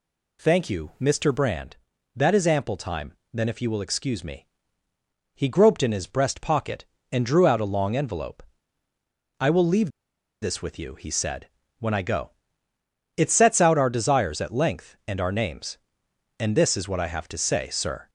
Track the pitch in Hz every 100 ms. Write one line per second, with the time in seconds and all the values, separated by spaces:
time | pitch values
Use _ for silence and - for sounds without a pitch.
0 | _ _ _ _ 156 180 - 92 80 _
1 | 131 - 156 127 135 78 67 - _ _
2 | _ 117 147 202 170 151 - 98 - 82
3 | 71 _ _ 113 113 110 120 110 95 -
4 | 139 104 80 69 _ _ _ _ _ _
5 | _ _ _ _ 135 165 220 - 123 101
6 | 90 127 135 - - 151 - 113 - _
7 | _ 127 120 160 175 117 104 98 98 123
8 | 139 87 65 - - _ _ _ _ _
9 | _ _ _ _ 135 175 170 202 185 -
10 | _ _ _ _ 101 - 80 - 69 65
11 | 80 - 85 65 - _ _ _ 110 107
12 | 92 92 60 _ _ _ _ _ _ _
13 | _ - 156 - 226 - 170 156 131 120
14 | 110 135 90 78 92 113 156 85 - _
15 | - 95 90 101 101 69 - - _ _
16 | _ _ _ _ 107 107 170 107 95 92
17 | 85 85 - - - 104 65 - 85 69
18 | -